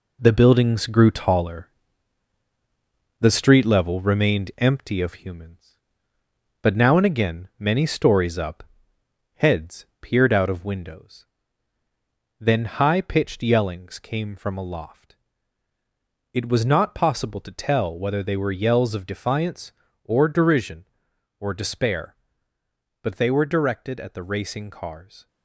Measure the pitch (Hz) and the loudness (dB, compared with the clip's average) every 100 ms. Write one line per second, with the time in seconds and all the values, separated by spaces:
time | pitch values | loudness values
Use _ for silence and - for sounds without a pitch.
0 | _ _ 117 110 123 123 120 113 - 113 | _ _ 2 6 6 6 2 0 0 6
1 | 110 - - 92 85 82 - _ _ _ | 6 4 -2 0 -2 -10 -18 _ _ _
2 | _ _ _ _ _ _ _ _ _ _ | _ _ _ _ _ _ _ _ _ _
3 | _ _ 113 - - 135 113 101 85 92 | _ _ 2 4 6 6 6 2 0 -2
4 | 98 101 104 104 92 - 127 135 - 95 | 0 2 2 0 -6 -2 0 0 -4 -4
5 | 90 - 95 85 82 82 _ _ _ _ | -4 -6 -14 -14 -18 -20 _ _ _ _
6 | _ _ _ _ _ _ 113 101 123 165 | _ _ _ _ _ _ -2 2 4 4
7 | 196 127 95 82 92 _ 104 117 156 - | 2 0 -4 -4 -16 _ -2 0 -2 0
8 | 143 98 87 85 76 - - _ _ _ | 2 4 2 -4 -8 -10 -20 _ _ _
9 | _ _ _ _ 151 98 82 - - _ | _ _ _ _ 0 2 -4 -20 -20 _
10 | - 120 131 104 92 90 98 98 85 80 | -2 2 4 4 0 -4 -6 -8 -10 -18
11 | - - _ _ _ _ _ _ _ _ | -20 -20 _ _ _ _ _ _ _ _
12 | _ _ _ _ 110 113 113 - 143 180 | _ _ _ _ 0 0 -2 0 2 2
13 | - 156 - - 117 117 101 87 90 - | 0 -2 -2 -4 2 2 2 -6 -14 -20
14 | - 110 107 98 101 95 92 85 76 _ | -10 -8 -8 -8 -8 -8 -8 -10 -12 _
15 | _ _ _ _ _ _ _ _ _ _ | _ _ _ _ _ _ _ _ _ _
16 | _ _ _ 127 120 120 117 151 202 - | _ _ _ -6 -2 -2 2 2 0 0
17 | 165 131 117 98 - - - 143 90 85 | -2 -2 -8 -10 -14 -10 -2 -2 -2 -6
18 | 101 101 98 98 98 92 110 120 123 104 | -6 -4 -4 -4 -4 -2 0 2 0 -4
19 | 92 95 123 139 175 - - _ _ _ | -10 -6 -4 -2 -4 -8 -18 _ _ _
20 | - 117 156 160 165 147 - 82 - _ | -4 0 2 2 2 2 -2 -16 -20 _
21 | _ _ _ _ 101 95 98 - 120 87 | _ _ _ _ -8 -6 -8 -4 -4 -4
22 | - _ _ _ _ _ _ _ _ _ | -8 _ _ _ _ _ _ _ _ _
23 | 113 - 120 135 151 170 139 113 - 127 | -10 -2 0 0 0 0 -2 -4 -10 -10
24 | 95 - 90 101 98 110 104 - 87 80 | -10 -12 -6 -6 -6 -10 -14 -12 -12 -12
25 | 98 - _ _ | -20 -20 _ _